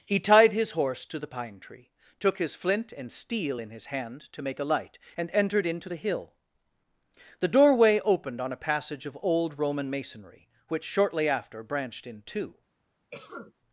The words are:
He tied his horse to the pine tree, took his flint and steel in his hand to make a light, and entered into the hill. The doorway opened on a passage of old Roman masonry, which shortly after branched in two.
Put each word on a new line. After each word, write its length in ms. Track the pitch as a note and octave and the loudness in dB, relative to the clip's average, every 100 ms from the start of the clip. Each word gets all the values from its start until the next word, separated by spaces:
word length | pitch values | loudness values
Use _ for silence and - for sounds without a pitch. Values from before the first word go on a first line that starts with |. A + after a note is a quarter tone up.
He 140 | - G3 | 0 0
tied 340 | G3+ G#3+ A3+ | 6 8 8
his 180 | G3 G#3+ | 4 0
horse 340 | D#3+ C3+ B2+ | 0 -2 -2
to 140 | - D3+ | -8 -8
the 80 | C#3+ | -8
pine 320 | B2+ A#2 G2 | -8 -10 -12
tree, 320 | - A2+ _ _ _ _ | -18 -20 _ _ _ _
took 200 | G3 F#3 | 0 2
his 160 | D#3+ | -2
flint 380 | - F3+ G#3 A3+ | 0 0 0 -2
and 180 | - B2 | -10 -4
steel 500 | - - A#3 D3+ B2 | -2 0 -2 -2 -4
in 100 | A2 | -6
his 160 | A2 - | -10 -6
hand 360 | C3+ A#2 C3+ - | -6 -6 -12 -14
to 100 | - | -8
make 180 | C#3 C3 | -8 -4
a 40 | |
light, 340 | C#3+ D3 F2+ - - - | 0 -2 -2 -18 -14 -8
and 140 | E3+ | 0
entered 340 | G#3+ G3+ G3+ E3+ | 0 2 2 0
into 240 | E3+ E3 | -4 -8
the 80 | E3 | -6
hill. 380 | G#3 D3 F2 _ _ _ _ _ _ _ _ _ - - | -4 -4 -6 _ _ _ _ _ _ _ _ _ -20 -4
The 80 | F3 | 2
doorway 520 | A3+ C#4+ B3 A3 G#3 | 6 6 8 6 6
opened 360 | G#3+ F3+ C#3 A#2+ | 2 0 0 -6
on 120 | C3 | -6
a 120 | B2+ | -6
passage 420 | - D3+ - C#3 C#3+ | -4 -2 -4 -8 -10
of 120 | B2+ | -6
old 360 | F#3+ E3 E3 C#3+ | 0 0 0 -2
Roman 320 | D3 C#3+ C3+ | -2 -2 -4
masonry, 580 | C#3 C3 A2+ F#2 - _ _ _ | -4 -6 -10 -18 -20 _ _ _
which 160 | D#3+ | -6
shortly 440 | - - G3 D#3+ D3+ | -2 0 0 0 0
after 340 | C3 - A2+ | -2 -4 -14
branched 440 | A2 C#3+ B2+ - B2+ | -6 -6 -4 -10 -12
in 160 | G#2+ | -12
two. 340 | - G#3+ D3+ _ _ _ _ _ _ - - C#4 - _ _ | -8 -6 -8 _ _ _ _ _ _ -20 -16 -16 -16 _ _